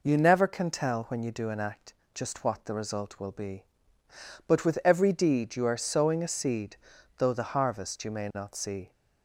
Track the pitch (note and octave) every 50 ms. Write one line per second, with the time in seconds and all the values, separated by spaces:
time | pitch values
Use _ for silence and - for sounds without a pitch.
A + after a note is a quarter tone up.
0 | _ C#3+ D3 D3 D3+ E3 F#3 F3+ G3 F#3+ - - F3+ E3+ - - D#3 C3 A#2+ A2+
1 | A2+ - B2+ A#2 A#2 A#2 A2 - A2+ A2 G#2+ G#2+ G#2 G#2 G#2 _ _ - _ _
2 | _ _ _ - B2+ - - - - A#2+ G#2+ - _ - G#2+ G#2+ G#2+ - A2 G#2
3 | G#2 G2+ - _ G2+ G2 F#2+ - G#2 G2 F#2+ F#2+ _ _ _ _ _ _ _ _
4 | _ _ - - - - - - _ - E3 - - E3+ D#3 - - F3+ F3+ E3+
5 | G3 G3+ F3+ - F#3 D#3+ C#3 B2 A2+ - - B2 B2 A#2 A#2 A2+ - - - D#3
6 | D3 D#3+ D#3+ E3 E3+ E3 - - - C#3 A#2+ A2 G#2 G2+ - _ _ - - -
7 | _ _ _ - B2+ B2+ A#2+ A#2+ A2 - - C#3+ C3+ B2+ G#2+ - F#2+ - - -
8 | - A2 G#2+ G#2+ G#2 G2+ - G2+ G2 G2 - - - G#2 G2 G2 F2+ - _ _
9 | _ _ _ _